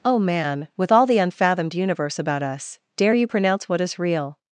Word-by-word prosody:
Oh 250 0 +3
man, 160 -7 -2
with 185 0 -3
all 230 +3 +8
the 245 -4 +3
unfathomed 180 -2 0
universe 175 -5 -2
about 145 -2 -3
us, 135 -1 -8 0.2
dare 210 +3 +3
you 240 0 +2
pronounce 195 -4 0
what 175 -1 -2
is 180 0 -4
real?" 155 -5 -3
180 Hz, 200 wpm, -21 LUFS, 155-200 Hz, 0.2 s, all